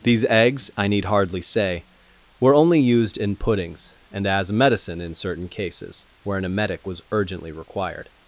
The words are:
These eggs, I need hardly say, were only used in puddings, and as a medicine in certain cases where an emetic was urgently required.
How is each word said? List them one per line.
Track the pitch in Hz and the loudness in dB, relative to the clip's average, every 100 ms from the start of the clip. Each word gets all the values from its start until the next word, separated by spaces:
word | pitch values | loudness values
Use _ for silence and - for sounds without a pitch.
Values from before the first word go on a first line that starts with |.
These | 120 117 | 2 2
eggs, | 120 110 120 135 - | 4 4 4 2 -8
I | - 101 | -2 0
need | 104 | 0
hardly | 92 101 95 92 | 2 0 0 -4
say, | - 113 98 87 - _ _ _ _ _ | -4 -2 -2 -4 -10 _ _ _ _ _
were | 127 | 6
only | 143 165 165 | 6 6 4
used | 127 120 107 - | 4 4 2 -2
in | 104 | -4
puddings, | 98 - 104 85 80 - - _ | -2 -2 -2 -4 -12 -18 -20 _
and | 98 | -4
as | 98 98 92 | -2 -2 0
a | |
medicine | 107 135 110 - 85 | 2 2 2 -2 -8
in | 85 | -8
certain | 82 92 85 90 | -8 -8 -6 -8
cases | - 92 - - - - _ | -8 -8 -8 -14 -16 -20 _
where | 101 98 | -6 -4
an | |
emetic | 95 98 104 85 98 | -2 -2 -2 -4 -8
was | 87 _ | -12 _
urgently | 107 92 90 80 | -2 -2 -6 -10
required. | 78 80 104 90 80 - _ | -14 -10 -6 -6 -8 -16 _